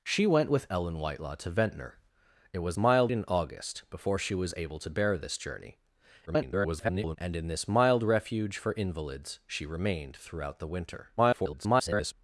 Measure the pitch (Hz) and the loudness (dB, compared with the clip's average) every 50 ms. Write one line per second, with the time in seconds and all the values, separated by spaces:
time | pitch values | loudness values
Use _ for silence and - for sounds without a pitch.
0 | _ - - - 208 214 165 151 151 139 143 135 - - 98 90 87 85 82 80 | _ -2 2 2 4 6 6 4 4 4 2 0 2 0 -2 -2 -2 -2 -4 -2
1 | 76 76 71 65 78 71 73 - - 90 85 110 110 107 - 71 62 62 - - | -4 -4 -4 -4 -6 -8 -8 -6 -6 -2 2 2 2 2 0 -6 -10 -12 -12 -18
2 | _ _ _ _ _ _ _ _ _ _ - 92 85 90 85 98 107 123 127 127 | _ _ _ _ _ _ _ _ _ _ -6 -4 -2 -2 0 4 4 6 6 6
3 | 123 120 123 110 98 - 92 87 85 69 - - - - - - - _ - 87 | 6 4 2 -2 0 2 0 0 0 -2 -8 -12 -12 -12 -12 -14 -14 _ -14 -6
4 | - - 98 95 - - 104 92 92 87 - - 85 76 76 78 - 85 78 104 | -2 -2 0 0 -2 -2 -2 -2 -2 -2 -4 -6 -6 -6 -8 -8 -8 -6 -2 0
5 | 104 104 98 80 - - - - - 76 62 50 50 - - _ _ _ _ _ | 0 0 0 -2 -4 -8 -8 -8 -8 -8 -10 -10 -12 -16 -18 _ _ _ _ _
6 | _ _ - - _ - 82 156 151 - - 98 101 82 82 80 - 98 90 101 | _ _ -20 -18 _ -2 -2 -2 -2 0 -2 0 0 0 -2 -2 -2 -2 -2 0
7 | 90 80 80 - 90 90 85 85 82 82 80 - - - 101 117 123 127 127 120 | -2 -2 -4 -4 -6 -4 -4 -4 -4 -4 -4 -4 -2 2 4 6 6 6 6 4
8 | 113 107 113 107 - - 117 110 107 104 101 - - 113 - 110 101 92 82 80 | 4 4 2 2 2 0 -4 -2 -2 -4 -6 -4 -4 -4 -2 0 -2 -2 -2 -4
9 | 76 71 67 69 69 - - - _ _ - - - 73 80 85 95 104 92 80 | -6 -6 -8 -10 -10 -12 -14 -14 _ _ -8 -8 -6 -6 -4 -2 0 0 0 -2
10 | 71 67 - - - - - 80 73 71 71 _ 85 78 87 92 85 - - - | -4 -10 -14 -16 -16 -10 -8 -6 -6 -6 -6 _ -8 -4 -4 -4 -6 -6 -10 -14
11 | - - _ - 117 120 123 - 107 - - - - 104 120 127 - - 104 104 | -16 -8 _ 4 6 6 6 4 0 -4 -4 -2 2 4 4 4 4 4 0 0
12 | - - - _ | 0 -2 -6 _